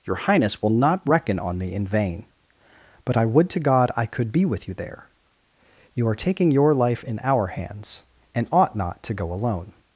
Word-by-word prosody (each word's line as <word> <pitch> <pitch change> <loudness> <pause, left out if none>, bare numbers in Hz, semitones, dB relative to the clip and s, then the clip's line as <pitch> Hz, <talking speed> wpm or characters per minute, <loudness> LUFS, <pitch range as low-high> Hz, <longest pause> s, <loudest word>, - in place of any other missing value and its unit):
"Your - - -3
Highness - - +2
will 105 - +2
not 145 - +2
reckon 140 - +2
on 90 +1 -5
me 90 0 -6
in 100 0 -4
vain. 100 -4 -2 0.8
But 125 -1 0
I 115 - +4
would 155 +10 +4
to - - -2
God 130 -5 +3
I 115 - 0
could 115 +1 -4
be 175 - +3
with 185 - -4
you 95 - -7
there. - - -12 0.8
You 120 -1 -1
are 110 - +1
taking 180 - +1
your 145 +2 +5
life 120 -3 +1
in 115 -5 -7
our 130 -6 +2
hands, 100 +1 -7 0.3
and 120 -1 -2
ought 180 -6 +4
not 95 -3 -6
to 115 - -4
go 100 -5 -6
alone." 100 -2 -4
115 Hz, 205 wpm, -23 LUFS, 100-140 Hz, 0.8 s, your